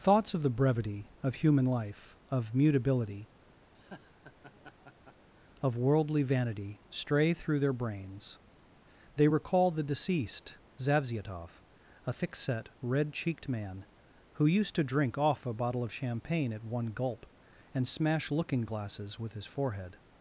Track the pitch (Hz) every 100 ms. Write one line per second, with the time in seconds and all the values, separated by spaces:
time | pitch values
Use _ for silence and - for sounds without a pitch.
0 | - 208 208 170 143 117 135 120 107 101
1 | - - 135 - 156 143 127 123 107 101
2 | - - - 135 110 123 151 139 120 127
3 | 107 101 107 - - - _ - - -
4 | - - 143 - 139 - 139 _ 139 _
5 | - - - - - - 135 117 131 151
6 | 151 151 131 131 120 104 101 104 - -
7 | - 147 160 170 - 147 139 127 117 101
8 | 95 98 - - - - - - - -
9 | - - 151 151 - 185 180 156 143 139
10 | - 175 107 - - - - - 127 151
11 | 131 113 95 90 82 - - - - -
12 | - - 175 - - 113 - - 120 135
13 | 151 - 175 160 - 117 101 92 - -
14 | - - _ - 151 190 202 - 139 135
15 | 135 139 151 135 127 113 120 123 120 -
16 | 127 117 - 165 127 110 113 120 117 107
17 | 127 110 - - - - - 135 127 -
18 | 156 160 - 147 165 131 110 110 101 -
19 | 101 107 113 107 - - 135 98 90 85
20 | - -